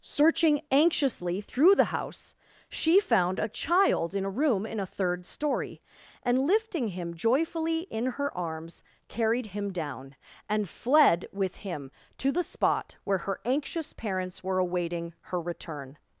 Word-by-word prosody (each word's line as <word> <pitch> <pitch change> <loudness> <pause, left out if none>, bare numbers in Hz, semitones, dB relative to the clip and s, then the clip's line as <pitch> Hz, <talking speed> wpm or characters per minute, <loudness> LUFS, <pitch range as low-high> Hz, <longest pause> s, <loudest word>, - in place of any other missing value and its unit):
Searching 305 -1 +4
anxiously 270 - +3
through 310 - +4
the - - +5
house, - - -2 0.3
she 330 +4 +4
found 190 - +1
a 215 - -1
child 240 - +1
in 195 -1 -1
a - - -2
room 220 -2 +1
in 220 -1 -5
a 195 - -2
third 180 -1 -3
story, 295 +9 -1 0.4
and 245 +1 +2
lifting 350 - 0
him 175 -2 -6
joyfully 320 - 0
in 225 +2 -2
her 280 +2 -3
arms, 165 -1 -4 0.3
carried 230 +1 -1
him 200 0 -4
down, 145 -6 -6 0.3
and 210 -3 -1
fled 255 - +3
with 195 -2 -3
him 150 -9 -7 0.3
to 275 - +1
the 355 +5 0
spot - - +3
where 195 -1 0
her 195 +2 -4
anxious 280 +5 0
parents 185 -4 -2
were 190 0 -1
awaiting 175 -2 -2
her 180 -1 -3
return. 155 -5 -7
205 Hz, 150 wpm, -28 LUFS, 180-285 Hz, 0.4 s, the